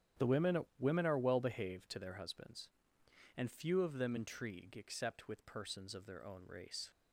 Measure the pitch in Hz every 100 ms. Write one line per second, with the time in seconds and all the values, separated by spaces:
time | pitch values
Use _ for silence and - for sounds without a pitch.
0 | _ - 123 135 180 170 - - 127 170
1 | 170 143 127 127 127 113 95 92 - 104
2 | 92 95 87 - - - - _ _ _
3 | _ - - - 123 - 156 185 180 135
4 | 123 120 110 - 120 90 90 107 - -
5 | 117 - - 107 - 113 98 - 95 98
6 | 98 90 76 92 92 90 90 - - _
7 | _